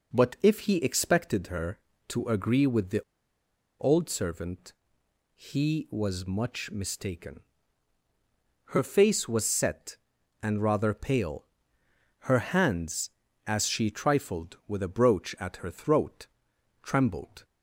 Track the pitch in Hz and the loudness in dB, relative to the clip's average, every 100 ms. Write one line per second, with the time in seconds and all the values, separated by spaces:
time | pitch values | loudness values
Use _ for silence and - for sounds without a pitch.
0 | _ 117 123 - 202 214 - 190 127 - | _ 2 2 4 2 4 0 0 0 -2
1 | - 175 - 104 85 87 82 - _ _ | 2 0 2 -4 -2 -6 -6 -8 _ _
2 | - 117 117 107 104 127 139 113 92 104 | -8 -6 -2 -2 2 2 2 0 0 -4
3 | - _ _ _ _ _ _ _ 131 160 | -6 _ _ _ _ _ _ _ 2 2
4 | 170 - 90 80 87 92 - _ _ _ | 2 -4 -4 -4 -8 -8 -14 _ _ _
5 | _ _ _ _ - 139 151 156 - 107 | _ _ _ _ -6 -2 0 -2 -4 -4
6 | 104 92 90 95 117 - - 104 95 - | -2 -2 -4 -4 -4 -6 -8 -6 -6 -6
7 | 101 85 - - _ _ _ _ _ _ | -8 -8 -12 -16 _ _ _ _ _ _
8 | _ _ _ _ _ _ - 139 131 - | _ _ _ _ _ _ -2 -2 2 4
9 | 214 196 - 113 - - 110 - - - | 4 4 -2 -2 0 0 0 -2 -14 -20
10 | _ _ _ _ 107 104 107 107 107 101 | _ _ _ _ -4 0 2 2 0 -2
11 | - 135 85 71 _ _ _ _ _ _ | 0 0 0 -6 _ _ _ _ _ _
12 | _ _ - 127 - 180 175 87 80 - | _ _ 2 2 4 2 2 0 -4 -6
13 | - _ _ _ - 107 - - 110 - | -8 _ _ _ -4 -2 -2 0 -2 0
14 | 147 147 - 87 85 - - 101 95 98 | 0 0 -2 -8 -8 -18 -8 -6 -4 4
15 | 123 92 - - 90 - - - - 151 | 4 4 -2 -8 -10 -8 -12 -8 2 2
16 | 78 _ - _ _ _ _ _ - 139 | 2 _ -20 _ _ _ _ _ -2 2
17 | 127 80 - - _ _ | 2 0 -12 -18 _ _